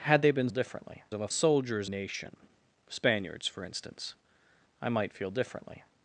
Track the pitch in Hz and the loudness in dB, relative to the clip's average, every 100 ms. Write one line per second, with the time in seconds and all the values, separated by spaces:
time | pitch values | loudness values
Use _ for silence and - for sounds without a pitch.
0 | 147 151 147 135 127 104 120 - - - | 6 6 8 4 0 0 -4 -6 -14 -20
1 | - 107 104 - 160 143 127 107 98 98 | -10 -6 -4 2 4 4 2 -4 -2 -4
2 | 98 - - - - _ _ _ _ - | -6 -8 -10 -16 -20 _ _ _ _ 0
3 | 131 107 90 - - - 90 - - - | 2 2 -2 -6 -8 -8 -10 -10 -12 -14
4 | - - _ _ _ _ _ _ 120 113 | -14 -16 _ _ _ _ _ _ -2 0
5 | 92 - 95 104 120 - 50 - - _ | 0 -4 -4 -2 -4 -6 -14 -18 -20 _